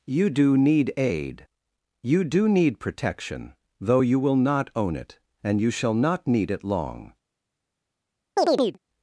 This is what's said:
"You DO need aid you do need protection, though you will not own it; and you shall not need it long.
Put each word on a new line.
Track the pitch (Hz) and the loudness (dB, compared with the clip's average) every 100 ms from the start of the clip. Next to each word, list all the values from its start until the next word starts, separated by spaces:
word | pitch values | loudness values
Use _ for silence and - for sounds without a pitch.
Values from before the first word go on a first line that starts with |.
| - | -4
"You | 139 202 | 0 0
DO | 135 143 135 | 2 4 4
need | 139 156 127 - | 4 2 0 -2
aid | 135 80 69 62 - _ _ _ _ _ | -2 -2 -6 -12 -20 _ _ _ _ _
you | 120 170 | -2 0
do | 165 175 214 | 2 2 2
need | 190 160 110 | 4 2 0
protection, | 98 - 110 - - 65 58 _ _ _ | -8 -4 -6 -6 -10 -12 -12 _ _ _
though | 101 127 | 0 2
you | 127 131 | 2 2
will | 139 135 | 2 2
not | 127 143 127 | 2 0 -4
own | 117 98 71 | -4 -4 -4
it; | 62 - _ _ | -10 -20 _ _
and | 104 104 | -2 0
you | 113 | 0
shall | - 120 | 0 -2
not | 110 147 180 - | 0 0 -2 0
need | 120 90 | 0 0
it | 98 | -4
long. | 98 95 69 58 53 _ _ _ _ _ _ _ _ _ _ _ _ - 339 285 226 135 _ _ | -4 -4 -4 -10 -16 _ _ _ _ _ _ _ _ _ _ _ _ 0 2 2 0 -4 _ _